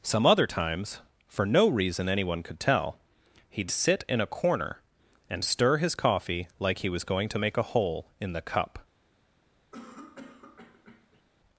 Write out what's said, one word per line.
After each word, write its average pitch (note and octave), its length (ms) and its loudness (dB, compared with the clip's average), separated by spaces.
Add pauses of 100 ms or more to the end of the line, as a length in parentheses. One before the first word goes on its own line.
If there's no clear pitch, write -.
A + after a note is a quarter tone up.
Some A2 220 2
other F3+ 220 6
times, E2+ 540 -4 (260)
for - 180 -2
no D#3 220 6
reason F#2 420 0
anyone F#2 320 0
could E2 180 -12
tell, A2+ 380 0 (540)
he'd F#2 180 -4
sit - 400 0
in B2 100 0
a G#2 60 0
corner - 560 -2 (480)
and F2+ 140 -4
stir B2+ 340 2
his D3+ 160 -2
coffee F2 540 0 (100)
like F#2+ 220 0
he G2+ 100 -2
was F2 140 -2
going G2 260 -2
to A2 100 -4
make G#2 200 -2
a - 180 -4
hole E2+ 320 0 (140)
in F#2+ 100 -6
the E2 100 -6
cup." - 380 -4 (2750)